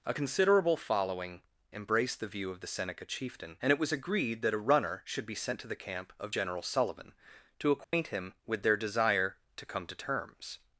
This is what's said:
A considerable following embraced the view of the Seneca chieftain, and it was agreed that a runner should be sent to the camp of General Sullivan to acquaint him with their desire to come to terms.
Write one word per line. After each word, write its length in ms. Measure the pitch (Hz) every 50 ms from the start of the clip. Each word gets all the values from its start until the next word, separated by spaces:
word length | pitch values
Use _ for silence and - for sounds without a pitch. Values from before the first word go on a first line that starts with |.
| _
A 120 | -
considerable 640 | 135 - 143 131 - - 190 190 202 196 175 170 165
following 640 | - - - 110 101 98 95 92 90 90 90 87 87 _ _ _ _ _ _
embraced 480 | - 104 104 - 110 113 123 123 - -
the 80 | 113 101
view 240 | 104 101 95 95
of 80 | 92 90
the 80 | 90 -
Seneca 360 | - - 92 92 85 - -
chieftain, 520 | - - - 135 123 - - - 82 82 _
and 120 | - 135
it 80 | 143 143
was 100 | 165 -
agreed 520 | 160 139 131 170 202 208 143 113 113 113
that 120 | 113 110 107
a 100 | 107 104
runner 380 | 120 147 147 104 82 90 95 _
should 220 | - - 143 113
be 80 | 107 110
sent 240 | - - - 123 107
to 80 | - 110
the 140 | 107 -
camp 300 | - 107 92 90 95 - - -
of 120 | - 104
General 320 | - 107 98 92 90 90
Sullivan 520 | - - - 135 123 98 87 - - - - _ - - - - _ _ _ _
to 120 | - 147
acquaint 360 | 143 - - _ - 170 151
him 260 | - - 95 92 95 - _ _
with 160 | - 113 104
their 140 | 104 113 107
desire 600 | 101 110 104 101 117 113 113 104 95 95 95 - _ _ _ _
to 100 | - -
come 220 | - - 98 87
to 80 | - 87
terms. 640 | - - - 139 120 117 110 - _ - - - - _ _ _